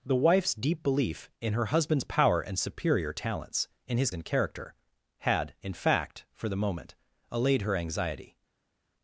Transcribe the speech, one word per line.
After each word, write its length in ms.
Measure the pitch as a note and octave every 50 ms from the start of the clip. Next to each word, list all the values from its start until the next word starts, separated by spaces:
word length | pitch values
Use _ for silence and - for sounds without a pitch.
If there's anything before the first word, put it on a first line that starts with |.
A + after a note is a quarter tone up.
| _
The 120 | B2+ C3
wife's 400 | B2 C3+ D#3+ F3+ G3 F3+ - -
deep 260 | A2 G#2+ C#3+ E3+ -
belief 480 | _ C#3 C3 C#3+ B2+ F2 D#2 - - - _ _
in 120 | A2+ A2 G#2+
her 120 | A#2 A#2
husband's 400 | G2 D3 E3+ D3+ - D#3 C#3+ B2+
power 360 | - - - D3 A#2 F2+ E2+
and 160 | - - G2
superior 560 | - - - - - - E3+ C#3+ G2 D#2+ D2 D2+
talents, 540 | - - A2+ G#2+ E2+ - - - - - _ _ _ _
in 140 | - B2 A#2+
his 100 | C3+ B2 F#2+
and 100 | E2 E2
character, 520 | - - C3+ G#2+ E2 _ - - - _ _ _ _ _ _ _ _ _ _
had, 340 | - C3 A2 E2+ D2+ C#2+ - _
in 120 | - G2 F#2
fact, 520 | - - D#3+ C#3+ F2 D2 - - - - _
for 160 | _ _ -
the 80 | G#2+ G2
moment 400 | G2 G#2+ G2+ F2 E2+ C2 - - _ _ _ _ _ _ _
allayed 320 | A#2+ A#2 B2 C#3 C#3 B2 G2+
her 120 | G#2+ G2
anxiety. 640 | F2 E2+ E2 D#2+ G2 F2+ E2 D2+ C#2 - - _ _ _ _ _ _ _ _ _ _ _ _ _ _